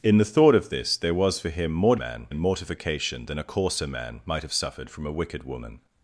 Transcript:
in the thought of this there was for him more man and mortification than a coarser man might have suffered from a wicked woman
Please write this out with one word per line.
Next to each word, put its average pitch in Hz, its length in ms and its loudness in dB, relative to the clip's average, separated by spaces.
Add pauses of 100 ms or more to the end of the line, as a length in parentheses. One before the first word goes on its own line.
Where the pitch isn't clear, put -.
in 107 140 8
the 107 80 8
thought 151 300 8
of 98 140 2
this - 280 -4
there 85 160 0
was 92 260 2
for 82 120 -4
him 80 200 -2
more 101 240 4
man 58 340 -6
and 71 100 -8
mortification 82 840 -4
than 73 140 -8
a 76 60 -6
coarser 90 440 -2
man 60 380 -10
might 78 160 -4
have 76 100 -10
suffered - 380 -6
from 76 160 -10
a 73 60 -6
wicked 78 320 -6
woman 60 360 -12 (240)